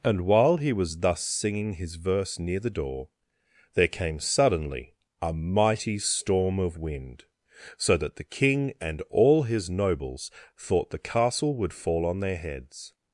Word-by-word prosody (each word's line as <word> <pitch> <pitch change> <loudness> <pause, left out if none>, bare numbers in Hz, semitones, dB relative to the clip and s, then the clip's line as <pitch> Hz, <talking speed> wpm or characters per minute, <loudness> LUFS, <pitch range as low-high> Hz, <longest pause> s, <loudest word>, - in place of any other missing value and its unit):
And 100 -6 +1
while 110 - +6
he 145 -3 0
was 90 -6 -2
thus 90 -1 +1
singing 105 0 -2
his 85 -2 -9
verse 95 +3 -2
near 90 +2 -3
the 120 +4 -4
door, 65 -9 -6 0.6
there - - +5
came 80 -2 -5
suddenly 80 - +1 0.3
a 80 -1 -2
mighty 105 +6 +1
storm 95 -2 +1
of 90 -3 -2
wind, 70 -6 -10 0.5
so - - +4
that - - -6
the - - -11
king 135 0 +1
and 80 -1 -6
all 150 +2 +6
his 110 -6 -2
nobles 85 -9 -3 0.3
thought - - -1
the - - -7
castle 125 +5 0
would 110 - -3
fall 85 0 -2
on 90 +3 -2
their 95 -2 -3
heads. 65 -5 -11
95 Hz, 160 wpm, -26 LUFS, 80-110 Hz, 0.6 s, while